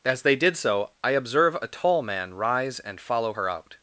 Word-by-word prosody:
As 130 0 0
they 140 -1 +6
did 170 +5 +3
so, 105 -8 -1
I 125 - +2
observe 135 +5 +3
a - - -5
tall 175 -2 +1
man 95 -6 -5
rise 125 +6 -1
and 100 -3 -12
follow 115 -2 -2
her 100 -3 -3
out. 85 -3 -9
120 Hz, 220 wpm, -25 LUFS, 100-135 Hz, -, they